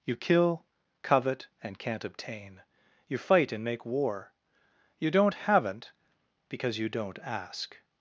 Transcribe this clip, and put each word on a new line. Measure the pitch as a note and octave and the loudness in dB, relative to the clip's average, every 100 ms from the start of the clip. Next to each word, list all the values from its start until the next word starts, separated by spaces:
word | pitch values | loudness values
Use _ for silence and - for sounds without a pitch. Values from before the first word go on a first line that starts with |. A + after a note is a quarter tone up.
You | - | -6
kill, | A#2+ - F3 F3 E3+ _ _ _ _ | -6 4 4 4 0 _ _ _ _
covet, | - C3+ C3 C3 - _ | 4 4 4 -4 -10 _
and | A2 F#2+ | -12 -8
can't | B2 A2 | -6 -6
obtain. | G2+ - - A2 G2 F#2 _ _ _ _ _ | -8 -10 -12 -12 -14 -20 _ _ _ _ _
You | C3+ | -8
fight | - F#3+ C#3 | 4 4 4
and | G#2+ | -2
make | A#2 A#2+ | -4 -6
war. | A#2 C3 C3+ G2 F#2+ _ _ _ _ _ _ _ | -4 -2 -2 -2 -10 _ _ _ _ _ _ _
You | D#3+ | 2
don't | F#3 G3+ | 4 4
haven't, | - - G3+ G#2+ G#2 - _ _ _ _ _ _ | 2 2 4 2 -8 -16 _ _ _ _ _ _
because | B2 B2+ G#2+ | -6 -4 -2
you | A2 | -4
don't | A#2 G2+ F#2 | -4 -6 -10
ask. | C#3 A2 F#2 - - - _ _ | -8 -8 -8 -12 -12 -14 _ _